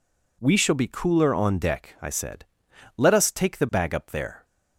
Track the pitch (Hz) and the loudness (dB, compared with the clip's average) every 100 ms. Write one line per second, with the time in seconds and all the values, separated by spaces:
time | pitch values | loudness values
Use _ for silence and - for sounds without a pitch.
0 | _ _ _ _ 123 202 - 143 120 - | _ _ _ _ 2 2 2 0 -2 -2
1 | 175 170 151 92 104 95 85 67 - - | 0 2 2 2 0 0 -2 -4 -10 -14
2 | 76 - 62 - - _ _ - - - | -10 -8 -10 -14 -20 _ _ -20 -18 2
3 | 143 320 - - 185 - 127 98 85 - | 4 4 0 -2 -6 -2 -2 -2 -2 -6
4 | - 78 62 - _ _ _ | -6 -10 -10 -14 _ _ _